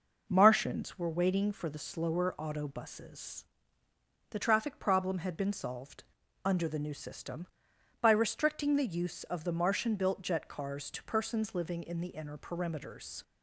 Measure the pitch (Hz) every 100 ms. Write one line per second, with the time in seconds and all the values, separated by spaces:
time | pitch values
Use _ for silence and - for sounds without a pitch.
0 | _ _ _ 180 214 214 - - - -
1 | 170 160 180 190 202 - 160 151 - -
2 | 165 170 180 - 156 147 147 123 143 -
3 | - 151 - - - _ _ _ _ _
4 | _ _ _ 208 - 220 269 - - 190
5 | 185 185 185 165 196 202 123 127 135 -
6 | _ _ _ _ 196 185 165 151 151 147
7 | - - - 127 180 _ _ _ _ _
8 | 226 214 220 - 302 - 294 285 247 170
9 | 175 - - 170 165 165 175 202 233 202
10 | 190 - 190 165 - - 139 143 - -
11 | - 220 - 220 214 180 165 170 - 170
12 | 175 - 151 147 - 170 175 160 143 113
13 | - - - _